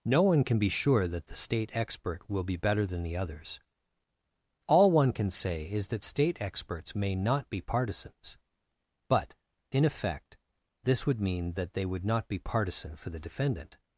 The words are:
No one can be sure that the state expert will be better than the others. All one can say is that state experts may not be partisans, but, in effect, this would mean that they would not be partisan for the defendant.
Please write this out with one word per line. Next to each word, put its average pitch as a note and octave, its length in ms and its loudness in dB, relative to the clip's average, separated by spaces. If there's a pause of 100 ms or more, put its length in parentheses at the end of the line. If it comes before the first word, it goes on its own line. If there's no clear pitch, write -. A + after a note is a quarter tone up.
No B2+ 200 4
one F3 200 6
can A#2+ 140 2
be G2+ 120 4
sure A2 380 2
that E2+ 200 -4
the - 80 -12
state A2 380 -2
expert - 560 -6
will G2 140 0
be F#2 140 -2
better G#2 280 2
than F2+ 180 -4
the E2+ 140 -4
others. D#2 420 -8 (1080)
All F#3 220 6
one D3 220 6
can G#2 180 0
say E2+ 400 -2
is G#2 200 -4
that A2 160 -4
state D#3 380 0
experts - 540 -8
may G2 200 0
not A#2 340 -2
be G2+ 120 -4
partisans, - 760 -4 (720)
but, - 260 0 (380)
in C#3 120 4
effect, - 520 -4 (480)
this B2+ 220 2
would B2 140 0
mean F2 340 0
that F2+ 180 -4
they F#2+ 140 -2
would F#2 180 -4
not A2 240 0
be G2 100 -4
partisan F#2 560 -2
for - 160 -10
the E2 80 -8
defendant. A2+ 600 -4 (180)